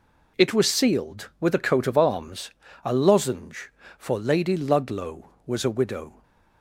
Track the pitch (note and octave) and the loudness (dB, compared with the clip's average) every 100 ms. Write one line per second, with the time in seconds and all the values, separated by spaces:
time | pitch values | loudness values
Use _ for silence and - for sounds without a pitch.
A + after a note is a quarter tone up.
0 | _ _ _ - F3+ A3 - - B3+ C3+ | _ _ _ 0 2 4 2 2 2 2
1 | D#2 F#2+ - _ E3 E3+ - C3+ C3 C3 | -2 -14 -18 _ -2 0 2 0 2 4
2 | D#3 F#2+ D#2+ F#2 - _ - - A2+ B2+ | 2 0 -8 -14 -16 _ -20 -12 -4 2
3 | D#3+ G#3 C3+ F#2 D#2 - - _ - - | 4 4 2 -6 -10 -18 -20 _ -20 -16
4 | - A2 A2+ E3 F3 F#3 C#3 C#3+ B2+ G2 | -4 -4 0 0 0 -2 0 0 0 -6
5 | F2 D#2+ - _ - A#2+ B2+ A2 A#2+ F#2 | -8 -10 -18 _ -6 -2 -2 -2 -2 -4
6 | D#2 - _ _ _ _ | -10 -20 _ _ _ _